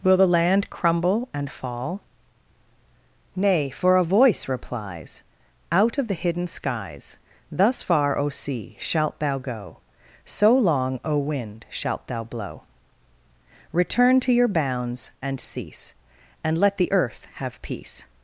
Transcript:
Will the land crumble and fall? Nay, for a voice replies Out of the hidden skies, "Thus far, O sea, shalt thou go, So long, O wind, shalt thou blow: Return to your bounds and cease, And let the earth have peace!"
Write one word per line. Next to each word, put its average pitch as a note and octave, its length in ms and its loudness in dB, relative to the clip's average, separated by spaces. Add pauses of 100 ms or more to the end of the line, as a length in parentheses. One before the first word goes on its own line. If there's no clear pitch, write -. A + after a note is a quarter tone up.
Will F#3 140 6
the F#3 100 6
land F3 420 2
crumble F3 640 0
and C#3+ 180 -4
fall? B2+ 500 -6 (1300)
Nay, F#3 340 2
for F#3 280 2
a F3+ 60 4
voice G#3 440 4
replies G#2 760 -6 (480)
Out G#3 260 2
of B3 100 -2
the G#3 60 -2
hidden F3 340 -2
skies, G2 720 -6 (320)
"Thus F#3+ 300 2
far, D3 360 2
O D3 120 0
sea, A2+ 500 -4
shalt - 400 -2
thou C#3+ 180 -2
go, A2 420 -8 (460)
So A3 300 4
long, C3+ 500 2
O D3+ 120 0
wind, B2+ 520 -4
shalt - 380 -4
thou A#2 160 -4
blow: G#2+ 400 -8 (1080)
Return B3 500 4
to B3 120 2
your A#3+ 140 4
bounds B2+ 640 -2 (100)
and C3+ 180 -4
cease, - 540 -4 (500)
And D#3+ 140 0
let F#3+ 200 2
the - 160 2
earth D3+ 440 0
have - 260 -8
peace!" - 440 -8 (180)